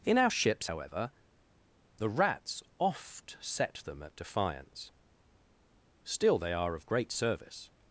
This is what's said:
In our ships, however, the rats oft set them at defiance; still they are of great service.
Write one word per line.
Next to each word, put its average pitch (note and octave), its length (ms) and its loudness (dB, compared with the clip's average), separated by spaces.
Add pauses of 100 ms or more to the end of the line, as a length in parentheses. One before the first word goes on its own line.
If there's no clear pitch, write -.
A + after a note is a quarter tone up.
In G#3+ 140 4
our B3 120 8
ships, - 400 2
however, E2 460 -4 (840)
the A2 120 -2
rats C3+ 540 0 (160)
oft - 640 -4
set - 440 -4
them D2 180 -10
at D2+ 120 -14
defiance; D2+ 760 -4 (1120)
still G3 340 4
they E2+ 140 -2
are F2 220 0
of D#2 100 -10
great A#2 260 0
service. - 600 -2 (200)